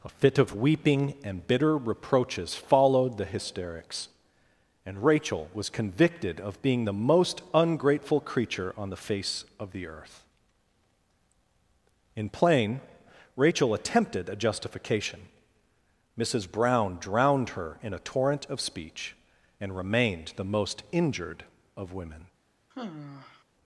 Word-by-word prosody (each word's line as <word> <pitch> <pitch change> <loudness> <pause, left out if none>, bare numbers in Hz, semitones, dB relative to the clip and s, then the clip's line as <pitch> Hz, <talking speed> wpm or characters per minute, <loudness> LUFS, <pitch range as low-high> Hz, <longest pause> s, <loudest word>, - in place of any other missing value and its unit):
A - - -13
fit 140 0 +3
of 125 -6 +3
weeping 140 +2 +2
and 95 -3 -9
bitter 155 +5 +3
reproaches 120 - -1
followed 130 -4 +4
the 100 - -3
hysterics; 90 -3 -7 0.8
and 95 +5 -11
Rachel 150 - +2
was 100 -4 -4
convicted 165 - 0
of 100 -1 -10
being 125 -4 +1
the 100 - -2
most 170 - +3
ungrateful 150 -2 +3
creature 100 -7 -3
on 100 -2 -8
the 90 - -8
face 100 0 -4 0.2
of 100 -3 -11
the 95 -2 -8
earth. 80 0 -17 1.9
In 105 -2 -6
plain 135 -8 +3 0.6
Rachel 150 +6 +4
attempted 215 - 0
a - - -7
justification; 105 -1 -3 0.9
Missus 115 -2 -2
Brown 115 -3 +1
drowned 125 +4 +3
her 80 -3 -9
in - - -8
a - - -8
torrent 135 +1 -1
of 135 -4 -6
speech, 80 -6 -6 0.5
and 95 -1 -8
remained 95 -4 0
the 100 - -7
most 105 +1 -2
injured 170 -6 -2 0.3
of 95 -3 -11
women. 85 -2 -13
115 Hz, 120 wpm, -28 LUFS, 95-140 Hz, 1.9 s, followed